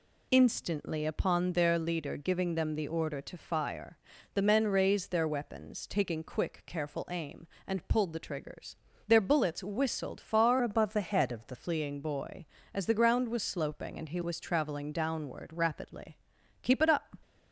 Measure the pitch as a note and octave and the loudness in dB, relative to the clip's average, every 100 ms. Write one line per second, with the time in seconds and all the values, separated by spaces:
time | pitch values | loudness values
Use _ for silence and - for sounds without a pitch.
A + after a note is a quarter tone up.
0 | _ _ _ B3+ B3+ - - D3+ - D#3 | _ _ _ 6 6 4 -6 -6 -4 -2
1 | D3+ - F#3+ F3 F3+ F3 E3+ E3+ E3 E3 | -2 0 0 2 2 2 2 2 0 -2
2 | D3+ C#3+ D3 F3 F3+ D#3+ D#3 D#3 D3+ E3 | -4 -6 -2 -2 0 0 -2 -2 -2 -2
3 | D#3 D3 - F3 - D#3+ C3 E2 D2 - | -2 -4 -10 -16 -4 -2 -2 -6 -10 -16
4 | _ - - - G3+ G#3+ G#3+ F#3+ F#3+ G3+ | _ -20 -4 0 4 4 4 4 4 2
5 | - E3+ D#3+ D3 D3 - D2+ - - G3 | 0 0 0 -2 -6 -12 -12 -14 -4 -2
6 | G3 D#3+ - - E3 - - F3 D3 E3 | -2 -4 -4 -2 -2 -6 -10 -6 -4 -6
7 | - F3 D3 - - - - F#3+ - A3+ | -6 -6 -8 -12 -20 -18 -6 -6 0 0
8 | F#3 D#3+ - C#3 - - - - _ _ | 2 -4 -8 -10 -10 -16 -16 -18 _ _
9 | - A3+ F#3+ D4 F#3+ - G#3 G3+ C4+ - | 4 4 6 4 4 0 -4 0 0 0
10 | - D#3+ - A3 A#3 B3+ A#3+ G#3+ G#3 G#3+ | -6 -8 0 4 4 4 2 2 2 0
11 | F#3 G3 B2+ A#2 - B2 - D#3+ D3 C#3+ | 0 0 2 -2 -8 -8 -2 -2 -2 -2
12 | D3+ C#3+ - - - - - G3 F3 G#3 | -2 -4 -4 -10 -16 -20 -8 -4 0 4
13 | A#3 B3 A#3+ A3+ - F3+ D3+ - - C3 | 4 4 0 -2 -4 -2 -2 -2 -8 -8
14 | C#3+ F3 E3+ E3 - E3+ D3+ C#3+ D3 D3+ | -6 -4 -4 -6 -4 -2 -2 -4 -4 -2
15 | D#3+ D#3+ D3 - - D#3+ E3 - - - | -2 -2 -6 -10 -10 -2 -2 -2 -10 -12
16 | - - _ _ _ _ - C4 D#4 D4+ | -14 -18 _ _ _ _ 2 4 4 2
17 | - - _ _ _ | 0 -20 _ _ _